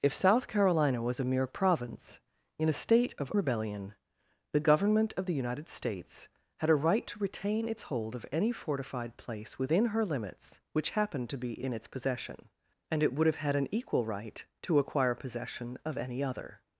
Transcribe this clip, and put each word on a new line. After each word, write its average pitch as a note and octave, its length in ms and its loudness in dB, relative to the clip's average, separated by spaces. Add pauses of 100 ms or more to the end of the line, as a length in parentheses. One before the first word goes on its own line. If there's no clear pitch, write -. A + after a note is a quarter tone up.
If C#3+ 120 2
South A3 320 4
Carolina E3 560 4
was B2 160 0
a C3 60 0
mere C3 200 2
province, C3 760 -2 (360)
in D#3+ 100 2
a D3+ 140 0
state A#3+ 380 4
of C3+ 140 -4
rebellion, A2 600 -2 (580)
the D3 160 2
Government G#3 500 4
of F#3+ 100 -2
the F3 80 0
United B2 340 -4
States - 580 -6 (300)
had D#3 120 0
a D#3+ 60 8
right E3 320 2
to - 140 -10
retain G#3+ 480 -2
its A3 140 -4
hold A#2 340 -4
of A2 160 -8
any G3+ 180 2
fortified C3 680 -4
place - 420 -8
within E3 280 4
her A3 180 0
limits B2 540 -6 (140)
which - 260 0
happened A#2 300 -2
to C#3 80 -4
be A#2+ 160 -4
in B2+ 200 -4
its A2+ 140 -6
possession, - 600 -6 (420)
and D#3 100 0
it D3 120 4
would D#3 140 2
have D3+ 180 0
had C#3+ 100 2
an C#3 160 0
equal D#3 340 0
right G#2+ 400 -6 (180)
to D#3 160 4
acquire C3 360 2
possession A#2+ 680 -6
of D3 120 -4
any B2+ 240 -4
other. - 420 -6 (160)